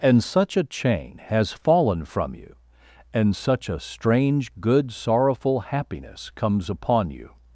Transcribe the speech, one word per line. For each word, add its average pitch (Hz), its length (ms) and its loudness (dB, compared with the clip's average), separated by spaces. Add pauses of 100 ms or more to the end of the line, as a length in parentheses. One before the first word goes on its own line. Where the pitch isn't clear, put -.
And 123 200 6
such - 340 0
a 185 60 2
chain 85 600 -4
has 110 260 0
fallen 120 540 2
from 76 280 -6
you, - 220 -20 (580)
and 107 220 2
such - 340 -2
a 82 100 -6
strange 135 800 0
good 123 320 2
sorrowful 131 680 0
happiness - 720 -8
comes 101 400 -2
upon 101 400 -2
you! 58 240 -16 (200)